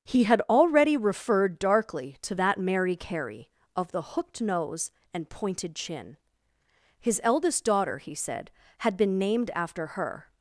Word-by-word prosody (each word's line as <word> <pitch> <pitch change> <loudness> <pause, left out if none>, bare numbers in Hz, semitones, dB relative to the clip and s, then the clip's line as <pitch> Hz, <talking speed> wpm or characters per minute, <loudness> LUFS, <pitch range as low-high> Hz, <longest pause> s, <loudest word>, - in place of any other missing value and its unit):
He 255 -1 +4
had 230 0 +5
already 300 +3 +7
referred 195 - +1
darkly 195 -10 +1
to 205 - -5
that 190 +1 +2
Mary 185 -1 0
Carey 160 - -8 0.3
of 180 -1 -3
the 180 -2 -4
hooked 335 - -7
nose 170 -6 -2 0.2
and 165 -4 -7
pointed 185 -5 -6
chin. - - -9 0.8
His 230 -4 0
eldest 290 +7 +2
daughter, 200 -3 +1
he - - -13
said, - - -6 0.3
had 225 -5 0
been 195 -3 +2
named 220 +5 0
after 170 -1 -4
her. - - -7
195 Hz, 150 wpm, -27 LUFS, 180-230 Hz, 0.8 s, already